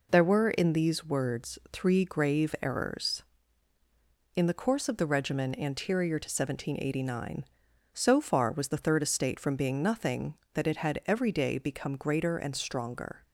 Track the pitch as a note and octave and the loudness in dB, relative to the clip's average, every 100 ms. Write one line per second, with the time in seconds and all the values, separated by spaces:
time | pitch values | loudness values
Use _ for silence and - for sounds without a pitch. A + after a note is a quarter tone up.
0 | _ F3 E3+ G#3 A3+ - E3+ D#3+ E3 D#3+ | _ 6 6 4 4 4 4 4 2 0
1 | D#3 C#3+ B2+ A#2+ - - - - F#3 F#3 | -2 0 0 -2 -6 -14 -14 -2 2 4
2 | F#3 - D3 D3+ D#3 - - - - - | 2 0 2 2 0 -2 -4 -2 -4 -4
3 | - - - _ _ _ _ _ _ _ | -4 -4 -10 _ _ _ _ _ _ _
4 | _ _ _ - F3 E3+ - C#4 - A3+ | _ _ _ 0 0 2 0 0 0 -2
5 | D#3+ C#3+ C3+ C#3 C3 C3 C#3+ C#3 - F#3 | 0 0 0 -2 -2 -2 -4 -4 -2 0
6 | F3 D#3 - - C#3 C#3+ - C#3+ C3+ C3 | 0 -2 -4 -2 -2 -2 -4 -4 -2 -2
7 | C3 A#2+ - - - _ _ _ _ - | -4 -4 -6 -8 -12 _ _ _ _ 0
8 | - C#4 - D3 A#2 D3+ C3+ - - D#3 | 4 4 4 2 2 0 -4 -2 2 2
9 | C#3+ - C3+ - D3 C3+ C3+ C3+ F3+ A3+ | 2 0 -2 -2 -4 -2 -2 0 -2 -2
10 | D3 B2 C#3 D3+ _ - D#3 D#3 D3+ C#3+ | -4 -4 -6 -10 _ -4 -2 -2 -4 -4
11 | - A3 A#3+ D#3+ B2+ B2 D3 - C#3+ C#3 | -2 0 0 0 -2 -2 -6 -6 -6 -4
12 | D#3 D#3 E3+ E3+ D3 C3+ - C3+ A#2+ B2 | 0 0 0 -2 -6 -6 -6 -4 -6 -8
13 | - - _ | -10 -12 _